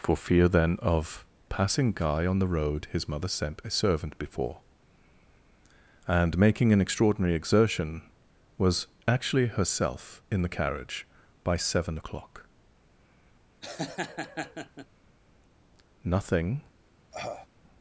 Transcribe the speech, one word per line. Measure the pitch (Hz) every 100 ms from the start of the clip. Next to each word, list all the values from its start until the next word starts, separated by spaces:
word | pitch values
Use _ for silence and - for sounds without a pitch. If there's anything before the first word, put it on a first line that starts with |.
For | - 78
fear | - 87 87
then | 87 82 87
of | - 82 82 - - _ _
passing | - 98 - 127
Guy | - 80 76
on | 87 95
the | 92
road | 82 76 73 -
his | 85 -
mother | 76 90
sent | - 76 78
a | 113
servant | - 104 80 78 -
before, | 73 - 60 - _ _ _ _ _ _ _ _ _ _ _ _ _ _ -
and | 87 85 85
making | 104 104 120
an | 104
extraordinary | 92 - 110 101 90
exertion | 82 - 104 110 - 80 80 - _ _ _ _ -
was | 92 87 - _ -
actually | 127 - 135
herself | 120 - 95 - 76 64 - - _
in | 98
the | 87
carriage | - 73 69 64 - - - _ _
by | -
seven | 85 - 90 85 80
o'clock. | - 73 - - - _ _ _ _ _ _ _ _ _ _ _ - - 143 - 175 - 143 - - - 135 - - _ _ _ _ _ _ _ _ _ _ _
Nothing | 85 92 - 90 85 139 - _ _ _ _ - - - - _ _ _